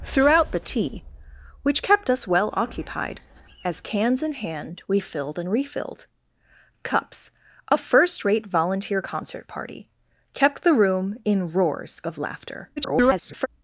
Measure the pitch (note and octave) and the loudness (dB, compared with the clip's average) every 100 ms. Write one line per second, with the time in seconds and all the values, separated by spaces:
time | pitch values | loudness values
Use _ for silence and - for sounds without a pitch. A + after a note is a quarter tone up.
0 | - C#4 C#4 D#4+ D#4 F3 - A#3+ D3+ - | 0 4 6 4 2 -2 -2 -2 -4 -6
1 | - - - - - - C#4 C#4+ - G4+ | -14 -20 -20 -20 -20 -4 -2 0 2 2
2 | - B3+ - F3 G#3+ - A#3+ - - - | 2 -2 2 0 2 -2 -4 -6 -8 -6
3 | - - _ - - - F3+ E3 - G3+ | -8 -10 _ -20 -20 -8 -4 -4 -4 -2
4 | A#3 B3+ D#4 C#4+ F3+ D#3 D#3+ E3+ - G3 | 0 0 -2 -4 -6 -6 -10 -12 0 0
5 | - D3+ C#3 D#3+ F3 A3+ C#4 - - - | 0 -6 -4 -6 -2 -2 -2 -6 -8 -10
6 | - _ _ _ _ _ _ _ - - | -18 _ _ _ _ _ _ _ -2 -2
7 | - - - _ _ - - - - B3 | -2 -4 -4 _ _ -20 -2 -2 4 4
8 | F4 - - G#3+ G#3+ F3 E3+ F#3+ - G3 | 4 2 0 0 0 0 0 -2 -2 -4
9 | - D#3 D3 - - - - - - _ | -4 -8 -6 -10 -12 -12 -10 -14 -18 _
10 | _ _ _ - C#4+ C#4+ F4 C4+ G3 F#3 | _ _ _ 2 2 4 4 6 4 2
11 | F#3+ G#3+ - G3 F3 E3+ F3 - - - | -2 -4 0 0 0 2 2 0 -4 -4
12 | E3+ D#3+ - - - - - - - - | -4 -6 -8 -8 -12 -14 -12 -6 0 4
13 | B3 F#3+ - - C4 _ | 6 4 -2 -4 -6 _